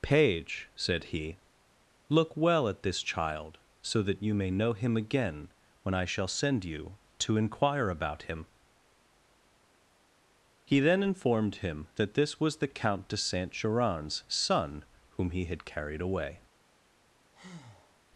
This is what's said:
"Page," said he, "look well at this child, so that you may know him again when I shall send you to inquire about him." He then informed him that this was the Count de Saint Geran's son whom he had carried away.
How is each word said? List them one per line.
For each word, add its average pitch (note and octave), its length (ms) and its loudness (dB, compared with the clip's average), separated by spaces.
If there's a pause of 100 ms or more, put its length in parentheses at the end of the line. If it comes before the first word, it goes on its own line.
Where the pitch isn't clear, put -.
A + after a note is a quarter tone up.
"Page," B2 720 2
said E2+ 300 -2
he, D#2+ 320 -6 (720)
"look D#3+ 260 2
well D#3 320 4
at G2 140 -2
this F#2 200 -2
child, D#2 580 -4 (220)
so - 200 0
that G2 200 0
you G#2+ 120 0
may G2 160 0
know G#2+ 240 2
him A2+ 240 0
again G#2+ 540 -2 (320)
when F#2+ 100 0
I F#2 120 2
shall F#2+ 220 -2
send C3 380 0
you D#2+ 320 -8 (220)
to A2 180 2
inquire A#2 520 2
about D#2 340 -4
him." D#2+ 240 -8 (2250)
He C#3 140 4
then F3 240 6
informed A#2+ 520 2
him D#2 400 -6
that G#2+ 200 0
this D3 240 2
was D#3 180 0
the D3 100 -2
Count G2+ 400 -2
de G#2+ 100 -4
Saint F2+ 340 -2
Geran's G#2+ 760 -2
son D2+ 580 -2 (240)
whom F2+ 220 -2
he F2+ 140 -2
had E2 200 -6
carried D#2 360 -6
away. F2+ 380 -4 (1800)